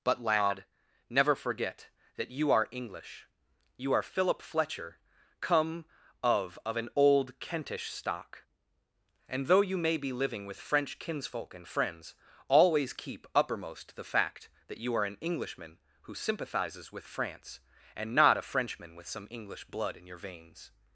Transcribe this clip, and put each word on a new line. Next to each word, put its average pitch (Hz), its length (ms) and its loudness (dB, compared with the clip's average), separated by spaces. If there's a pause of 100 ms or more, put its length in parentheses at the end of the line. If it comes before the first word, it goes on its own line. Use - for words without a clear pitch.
But, 127 180 2
lad, 104 440 2 (440)
never 139 260 4
forget 110 540 -4 (260)
that 113 160 -4
you 143 200 2
are 110 200 4
English. 110 560 -10 (500)
You 135 160 0
are 107 100 4
Philip 185 380 0
Fletcher, 151 560 -2 (420)
come 165 460 2 (380)
of 104 420 2
of 113 120 -2
an 113 180 -4
old 143 440 6
Kentish - 500 -6
stock; - 540 -6 (840)
and 131 200 -4
though 185 140 8
you 185 160 0
may 165 200 0
be 139 140 -4
living 123 360 -2
with 98 100 -8
French 143 420 -2
kinsfolk 131 540 -6
and 87 140 -14
friends, 87 480 -2 (320)
always 151 460 6
keep - 400 -10
uppermost 101 600 0
the 98 80 -10
fact - 460 -2 (180)
that - 100 -8
you 120 160 -2
are 107 120 2
an 101 140 -8
Englishman 101 600 -6 (240)
who - 120 -12
sympathizes 95 760 -6
with 101 120 -10
France, - 560 -8 (360)
and 110 180 -6
not 135 240 6
a 95 60 -4
Frenchman 101 520 -4
with 87 120 -14
some 104 220 -10
English 104 360 -10
blood 101 320 -4
in 87 100 -18
your 90 120 -12
veins. 85 520 -14 (240)